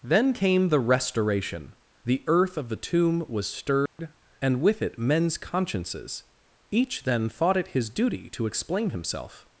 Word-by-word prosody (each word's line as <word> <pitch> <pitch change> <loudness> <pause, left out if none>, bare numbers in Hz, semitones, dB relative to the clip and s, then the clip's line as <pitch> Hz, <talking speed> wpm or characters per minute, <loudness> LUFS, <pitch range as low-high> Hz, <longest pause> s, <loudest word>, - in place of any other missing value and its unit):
Then 215 - +4
came 185 -3 +3
the 150 -2 +5
Restoration: 110 - 0 0.3
the 125 +3 0
earth 180 +2 +3
of 135 -6 -5
the 110 - -6
tomb 170 -1 +2
was 105 -4 -3
stirred, 145 +3 -2 0.3
and 130 -2 +2
with 205 +8 +3
it - - -3
men's 155 +8 +2
consciences; 170 - -4 0.5
each 255 +4 0
then 115 -3 0
thought 175 +10 +2
it 180 -7 -2
his 120 -3 0
duty 230 - -2
to 115 - -3
explain 195 - -1
himself. 85 - -6
150 Hz, 155 wpm, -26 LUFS, 115-185 Hz, 0.5 s, the